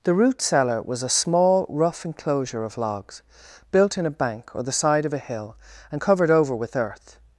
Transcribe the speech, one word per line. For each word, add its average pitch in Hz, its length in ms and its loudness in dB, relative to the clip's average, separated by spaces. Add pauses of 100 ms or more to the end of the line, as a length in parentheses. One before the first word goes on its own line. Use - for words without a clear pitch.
The 180 120 2
root 247 260 2
cellar 123 400 2
was 123 220 -6
a - 160 -2
small, 180 500 2
rough 160 360 -2
enclosure 139 580 -4
of 110 160 -8
logs, 104 420 -6 (520)
built 196 240 2
in 170 100 -2
a 147 100 -4
bank 117 380 -6
or - 80 -6
the 127 160 -4
side 151 260 2
of 147 100 -4
a 147 40 -4
hill 113 380 -10 (360)
and 147 120 -6
covered 180 320 4
over 143 240 4
with 113 180 -6
earth. 113 420 -6 (220)